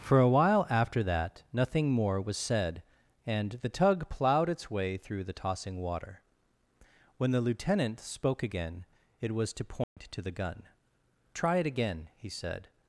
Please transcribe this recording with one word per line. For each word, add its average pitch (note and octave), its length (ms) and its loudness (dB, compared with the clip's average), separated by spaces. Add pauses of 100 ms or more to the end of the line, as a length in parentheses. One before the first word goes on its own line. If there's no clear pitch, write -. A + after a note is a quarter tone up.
For C3+ 180 6
a B2+ 80 8
while E3+ 420 6
after A#2 340 2
that E2+ 400 -2 (100)
nothing C#3 380 0
more G#2 280 2
was G2 180 -4
said, F2+ 440 -2 (440)
and G#2+ 360 -4
the B2+ 80 -4
tug F3+ 400 2
plowed C#3+ 400 2
its - 220 -6
way F#2+ 260 0
through F#2+ 280 -6
the F#2 80 -8
tossing F#2+ 480 -6
water. F2+ 400 -6 (960)
When B2+ 120 2
the B2+ 100 2
lieutenant A#2+ 580 0
spoke - 420 -2
again F2+ 440 -4 (360)
it A2 140 -4
was A2 200 0
to - 100 -8
point - 380 -8 (100)
to - 100 -8
the F#2 80 -6
gun. F#2 340 -6 (680)
"Try E3+ 240 0
it F3 100 0
again," G#2+ 500 -2
he - 120 -14
said. F#2 400 -8 (200)